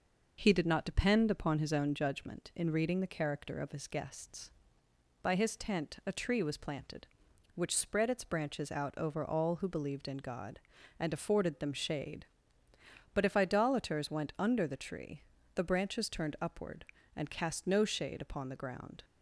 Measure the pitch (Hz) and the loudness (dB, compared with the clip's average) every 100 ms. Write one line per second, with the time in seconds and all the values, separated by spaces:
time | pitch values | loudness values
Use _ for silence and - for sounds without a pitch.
0 | _ _ _ - 214 180 165 160 - - | _ _ _ 4 6 6 4 2 4 4
1 | 196 214 220 190 165 151 151 151 143 143 | 6 6 4 2 2 2 2 2 2 0
2 | 143 139 - - - - 170 156 160 180 | 0 -2 -10 -14 -12 -2 0 2 0 0
3 | 190 - 151 143 - 139 147 143 - 151 | -2 -2 -2 -2 -6 -6 -6 -8 -6 -6
4 | 135 - - - - - _ _ _ _ | -6 -14 -16 -16 -16 -20 _ _ _ _
5 | _ _ 185 185 220 - - 185 147 - | _ _ 0 2 0 -2 -2 -2 -2 -8
6 | - - - 247 151 147 - 139 - - | -8 -6 -2 0 0 -4 -8 -8 -10 -16
7 | - _ _ _ _ - 170 - - 202 | -18 _ _ _ _ -4 0 0 0 2
8 | 226 247 - 165 147 - 147 143 143 - | 2 0 -2 -2 -2 -4 -4 -2 -4 -2
9 | 156 156 143 160 160 170 190 165 143 139 | -4 -2 0 2 2 0 -2 -2 -2 -4
10 | - 135 135 120 98 - _ - - - | -6 -6 -6 -8 -8 -12 _ -20 -20 -4
11 | 165 151 - 208 180 143 147 135 - 151 | -2 -2 2 4 4 0 -4 -4 -4 -4
12 | 147 - - _ _ _ _ - - - | -4 -10 -16 _ _ _ _ -20 -20 -20
13 | - - 196 208 190 208 240 254 - 151 | -2 2 4 4 6 6 6 4 0 -2
14 | 143 151 151 - 202 240 156 139 - - | -2 -2 -4 0 2 4 2 -2 -8 -10
15 | - - - _ _ - 175 185 196 - | -10 -14 -18 _ _ -4 2 2 2 -2
16 | 208 - 156 - 165 - - - - _ | -4 -2 -4 -2 -6 -4 -10 -12 -18 _
17 | _ - 151 - 165 - 180 196 214 - | _ -8 -6 -2 -4 -2 2 2 2 0
18 | 139 139 - 147 131 135 131 123 - - | -6 -8 -8 -8 -8 -8 -10 -10 -14 -16
19 | - _ | -20 _